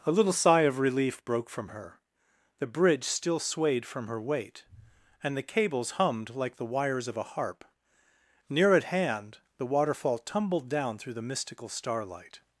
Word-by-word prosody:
A 155 +2 +1
little 210 -4 +6
sigh 165 -3 +7
of 140 -4 +3
relief 135 -1 +1
broke 120 -1 -1
from - - -8
her. - - -15 0.6
The 140 - -3
bridge 155 +1 +4
still 170 +5 0
swayed 145 -6 0
from 130 -5 -8
her 115 0 -5
weight; 150 +7 -5 0.6
and 140 -2 -3
the 135 - -4
cables 190 - 0
hummed 115 - 0
like 130 0 -4
the 120 - -7
wires 130 0 -1
of 120 -2 -7
a 110 - -7
harp; - - -4 0.9
near 185 +7 +6
at 175 - +6
hand 110 - -2 0.2
the 130 - -3
waterfall 145 -2 +1
tumbled 175 - -2
down 130 -7 -2
through 120 +4 -10
the 115 +1 -8
mystical 125 -3 -6
starlight. 100 -6 -6
135 Hz, 170 wpm, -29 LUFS, 120-155 Hz, 0.9 s, sigh